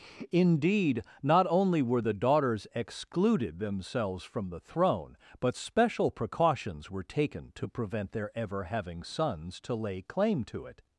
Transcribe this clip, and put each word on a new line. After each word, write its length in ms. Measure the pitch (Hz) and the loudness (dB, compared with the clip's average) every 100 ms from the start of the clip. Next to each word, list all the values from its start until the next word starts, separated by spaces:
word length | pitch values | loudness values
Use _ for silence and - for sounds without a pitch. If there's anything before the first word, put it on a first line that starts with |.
| - - - | -20 -16 0
Indeed, 720 | 175 180 160 165 208 170 113 - - | 4 6 6 4 4 2 0 -4 -6
not 260 | 135 151 147 | 4 4 6
only 320 | 175 196 170 | 4 4 2
were 200 | 120 123 | 2 2
the 140 | 113 | 0
daughters 540 | 101 120 151 135 110 - | 0 4 4 2 -2 -4
excluded 840 | 120 120 - - 170 208 208 98 82 | -6 -6 -10 -6 0 2 2 0 -4
themselves 680 | 104 98 90 127 101 92 | -4 -4 -4 -4 -4 -6
from 260 | - 120 95 | -8 -8 -6
the 100 | 85 | -10
throne, 580 | - 160 180 107 69 - - - | -8 0 2 2 -6 -18 -20 -2
but 160 | 127 - | -2 -2
special 540 | - - 233 - 160 | -2 2 2 2 0
precautions 800 | - 113 - 165 135 110 76 78 | 0 -6 2 2 2 -4 -8 -8
were 140 | 95 | -10
taken 480 | - 147 147 90 65 - | -6 -2 -2 -4 -14 -10
to 120 | 104 | -8
prevent 440 | - 107 107 98 | -6 -4 -4 -4
their 240 | 113 104 117 | -6 -6 -6
ever 260 | 107 98 | -4 -6
having 400 | 85 - 85 85 | -4 -4 -4 -10
sons 560 | 85 - 156 85 85 - | -10 -4 -2 -4 -10 -12
to 120 | - | -6
lay 280 | 117 107 95 | -4 -4 -6
claim 420 | - - 220 180 104 | -6 -2 0 0 -4
to 200 | 95 123 | -8 -12
it. 160 | - _ | -18 _